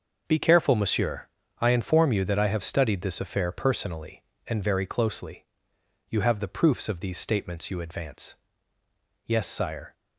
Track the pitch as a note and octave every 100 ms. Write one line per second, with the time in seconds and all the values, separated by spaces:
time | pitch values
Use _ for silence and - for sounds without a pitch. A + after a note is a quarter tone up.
0 | _ _ _ D#3 - E3+ - A2+ G2+ -
1 | F2 D2 - _ _ _ A#2+ B2 - D#3+
2 | D#3+ G#2 F#2+ G2+ G#2 G#2 - - B2 F#2+
3 | F#2 - F#2+ G2+ F2 - C3+ B2 F#2 E2
4 | D#2 - _ _ - A2 G2+ F#2+ F#2+ -
5 | A2+ - E2 F2 _ _ _ _ _ _
6 | _ A2 A2+ G#2 G2 - E3 B2 - F2
7 | F#2+ F2+ - G#2+ - F2 - F2+ E2 F2+
8 | D#2+ D2 - - _ _ _ _ _ _
9 | _ _ - A2+ G#2 - E2+ D2+ D#2 _
10 | _